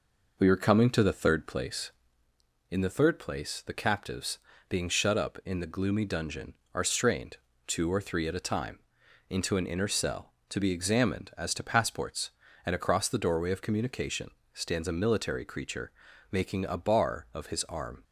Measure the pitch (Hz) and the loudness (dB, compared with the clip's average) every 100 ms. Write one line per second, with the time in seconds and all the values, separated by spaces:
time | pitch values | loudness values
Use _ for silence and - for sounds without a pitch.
0 | _ _ _ _ 95 92 - 107 123 - | _ _ _ _ 6 6 6 6 6 6
1 | 98 - 82 80 - 71 64 - - _ | 4 4 2 2 0 -6 -6 -6 -10 _
2 | _ _ _ _ _ _ _ 92 92 - | _ _ _ _ _ _ _ -2 -2 4
3 | 156 160 - 69 76 - - - 113 104 | 4 4 -8 -8 -6 -10 -10 -2 0 0
4 | - - - - _ - _ 92 87 - | -2 -8 -8 -8 _ -20 _ -2 0 0
5 | 101 90 71 - - 92 82 87 98 104 | 2 2 0 -6 -6 -4 -4 -2 0 0
6 | 101 85 78 69 - - _ - - - | 0 -2 -4 -8 -12 -16 _ -2 0 2
7 | 120 78 - - _ _ - - 82 98 | 2 2 -6 -18 _ _ -8 -2 0 0
8 | - 87 80 87 - 95 65 - _ _ | -2 -2 -2 -4 -4 -4 -4 -12 _ _
9 | _ - _ 95 - 98 90 87 104 - | _ -20 _ -2 0 0 0 -2 -2 0
10 | 73 92 - _ _ 104 95 87 90 113 | -2 -4 -12 _ _ 0 0 0 2 2
11 | 117 - - - 82 - - - 110 - | 2 0 -10 -10 -6 -6 0 0 0 -4
12 | - - - _ - - - 87 - 92 | -6 -6 -8 _ -20 -8 -4 -2 2 2
13 | - 107 92 82 87 95 - 107 127 - | 2 0 2 2 0 -2 -2 -2 -2 -4
14 | 73 - - _ _ - - 85 85 85 | -6 -6 -8 _ _ -10 -4 -2 -2 0
15 | 107 104 - 65 - - - - 60 _ | 2 2 0 -6 -6 -8 -8 -8 -10 _
16 | - - _ 95 92 95 95 90 104 110 | -20 -20 _ -2 0 -2 -2 -2 2 4
17 | 73 57 - 78 - 82 - 82 60 64 | 4 -2 -8 -12 -6 -6 -6 -6 -8 -10
18 | _ | _